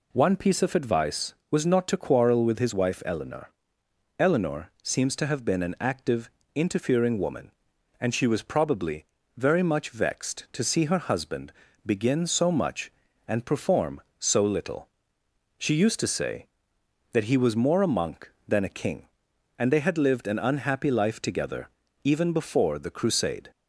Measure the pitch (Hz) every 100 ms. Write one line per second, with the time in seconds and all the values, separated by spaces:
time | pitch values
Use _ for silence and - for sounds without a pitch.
0 | _ 117 156 190 202 180 185 180 127 82
1 | 76 - - _ _ 151 160 185 185 190
2 | - 131 120 120 117 110 120 98 92 90
3 | - 85 65 65 - _ _ _ _ _
4 | _ - 180 147 80 73 87 _ - -
5 | 135 - 147 147 110 92 87 87 127 135
6 | - 117 113 _ _ - 175 185 - 120
7 | 120 110 80 58 - _ _ _ _ _
8 | 123 - 127 107 - 156 156 110 85 78
9 | _ _ _ - 135 170 180 151 - 110
10 | 82 - - - - - 120 165 151 180
11 | - 95 80 69 67 _ - _ - 101
12 | 113 147 170 - 175 160 76 - - _
13 | _ _ - 110 - 143 - 165 78 69
14 | _ _ - 110 104 92 - - - _
15 | _ _ _ _ _ _ - 151 220 -
16 | - - 64 - - _ _ _ _ _
17 | _ 120 107 135 123 110 131 180 196 104
18 | 82 - - _ - 104 92 - 101 76
19 | - _ _ _ _ - 120 151 151 160
20 | 139 127 101 104 113 143 143 135 151 117
21 | 104 - - 85 69 64 - _ _ _
22 | 139 151 170 165 - 139 90 73 73 -
23 | 117 - 82 55 - _